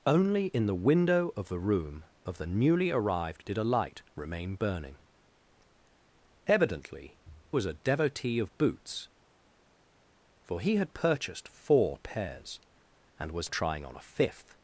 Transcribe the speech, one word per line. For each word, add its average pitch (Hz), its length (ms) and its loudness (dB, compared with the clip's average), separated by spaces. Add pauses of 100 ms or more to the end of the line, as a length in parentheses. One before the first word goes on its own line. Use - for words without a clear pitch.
Only 190 420 2
in 117 180 0
the 95 160 0
window 175 560 4
of 101 120 -8
the 90 100 -4
room 82 460 -2 (200)
of 82 140 -8
the 78 80 -6
newly 151 420 2
arrived 92 540 -2
did 101 140 -4
a 107 60 -2
light 110 400 -2 (120)
remain 85 400 -6
burning. 85 400 -4 (1500)
Evidently 95 720 0 (320)
was 120 160 0
a 80 80 -2
devotee 135 640 0
of 107 200 -4
boots, - 500 -2 (1400)
for 87 140 -4
he 208 160 2
had 196 160 0
purchased - 560 -2
four 101 540 4
pairs, - 580 -8 (580)
and 78 140 -8
was 85 180 -4
trying 78 400 -4
on 64 100 -14
a - 60 -16
fifth. - 600 -4